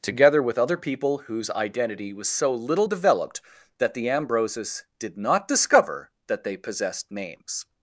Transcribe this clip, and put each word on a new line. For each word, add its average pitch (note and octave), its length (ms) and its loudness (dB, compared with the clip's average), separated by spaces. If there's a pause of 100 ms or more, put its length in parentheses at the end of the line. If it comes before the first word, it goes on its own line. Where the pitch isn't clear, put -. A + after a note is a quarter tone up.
together C#3+ 400 6
with A#2+ 160 -2
other C#3 200 2
people C#3 420 -2
whose A2+ 320 -8
identity G#2 600 -4
was G2+ 160 -6
so C#3 240 0
little D3 340 0
developed F3 560 2 (380)
that A#2+ 160 0
the A#2+ 140 -2
Ambroses A#2 760 -2 (140)
did G2 180 -8
not C3+ 320 0
discover B2+ 640 2 (160)
that G#2+ 160 -4
they G2 140 -4
possessed F#2+ 540 -6
names. G2 540 -10 (180)